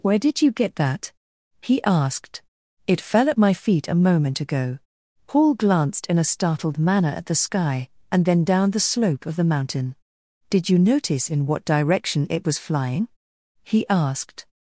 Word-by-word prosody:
"Where 205 +1 +2
did 300 +4 0
you 295 -2 +5
get 225 -3 -2
that?" 145 -2 -3 0.5
he 255 +1 +1
asked. 155 -10 -1 0.5
"It 180 -4 +2
fell 240 +7 +2
at 300 - 0
my 205 -2 +5
feet 180 -4 -1
a 175 - -3
moment 165 -6 +2
ago." 135 -3 -4 0.5
Paul 295 +1 +4
glanced 190 - 0
in 175 -1 +1
a 165 - +2
startled 160 -2 -1
manner 175 -2 +2
at - - -11
the 170 - -2
sky, 140 -7 -1 0.2
and 185 -3 +3
then 175 -2 +3
down 190 +3 +2
the 215 +1 -1
slope 185 - 0
of 160 +1 -6
the 175 - 0
mountain. 135 -5 -2 0.5
"Did 190 -3 0
you 180 -1 +5
notice 180 - +2
in 145 -3 -1
what 150 +1 -3
direction 150 0 +1
it 165 0 -4
was 155 -2 0
flying?" 150 - -3 0.5
he 220 0 0
asked. 150 -9 -2
170 Hz, 175 wpm, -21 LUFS, 145-200 Hz, 0.5 s, you